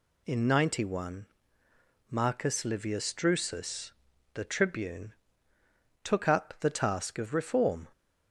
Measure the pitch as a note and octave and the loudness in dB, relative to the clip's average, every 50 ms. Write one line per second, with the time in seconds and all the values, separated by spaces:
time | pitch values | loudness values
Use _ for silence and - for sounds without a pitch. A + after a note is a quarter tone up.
0 | _ _ _ _ _ - C3+ A#2 A#2 B2 C3+ C#3+ D#3 D#3+ - - G#2+ F#2+ F#2 F2+ | _ _ _ _ _ -2 0 2 4 6 6 6 4 4 2 -2 -2 -2 -2 -4
1 | F2+ F2+ F#2 F#2+ G#2+ _ _ _ _ _ _ _ _ _ _ _ _ _ _ _ | -4 -6 -8 -12 -14 _ _ _ _ _ _ _ _ _ _ _ _ _ _ _
2 | _ _ A#2+ A#2 A#2 B2 A#2+ - - C#3+ - - - A2+ A2 G#2 G#2 G#2+ G#2 G2+ | _ _ 0 2 2 2 2 0 -2 -2 -2 0 -2 -2 -4 -2 -2 -2 -2 -2
3 | - - - - - E3+ F3 - - - - F2 F#2 - - - - - _ _ | -4 -4 -6 0 2 2 2 2 0 -4 -6 -8 -8 -8 -8 -8 -10 -12 _ _
4 | _ _ _ _ _ _ _ G#2+ G#2+ - - - F#3+ F#3 E3+ A2+ G2+ F2+ E2+ F2+ | _ _ _ _ _ _ _ -10 -6 -6 2 2 2 2 2 -6 -6 -6 -6 -8
5 | F#2+ G#2+ - _ _ _ _ _ _ _ _ _ _ _ _ _ _ _ _ _ | -10 -12 -14 _ _ _ _ _ _ _ _ _ _ _ _ _ _ _ _ _
6 | _ - G#3+ - - D#3+ D3+ F3 - - - - - D3+ - - - G#2+ F#2+ F#2 | _ 0 0 2 4 4 2 2 2 -8 -10 -2 -2 -2 0 2 0 0 0 -2
7 | - - - - A2+ G#2+ C3 E3 - - - B3+ A#3 C#3 F2 E2 E2 - _ _ | -6 -8 -6 -6 -6 -2 -2 -4 -2 0 2 4 4 2 2 -2 -10 -16 _ _
8 | _ _ _ _ _ _ | _ _ _ _ _ _